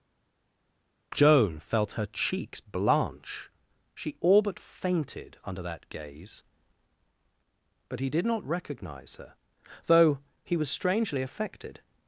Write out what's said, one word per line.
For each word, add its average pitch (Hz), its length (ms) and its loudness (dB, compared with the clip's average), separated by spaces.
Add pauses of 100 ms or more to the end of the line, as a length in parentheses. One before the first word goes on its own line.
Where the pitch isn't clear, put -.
(1120)
Joan 127 460 6
felt 107 320 -2
her 107 160 -2
cheeks - 520 -6
blanch. 101 920 -2 (420)
She - 260 -8
all 196 220 6
but 196 180 -6
fainted 139 880 -4
under 92 160 -4
that 85 280 -8
gaze. 76 540 -12 (1400)
But 123 120 -8
he 135 100 -2
did 160 160 -2
not 226 180 -2
recognize 98 760 -8
her, - 180 -16 (500)
though 165 340 6 (240)
he 175 140 -2
was 151 140 -2
strangely 185 500 -2
affected. - 600 -8 (260)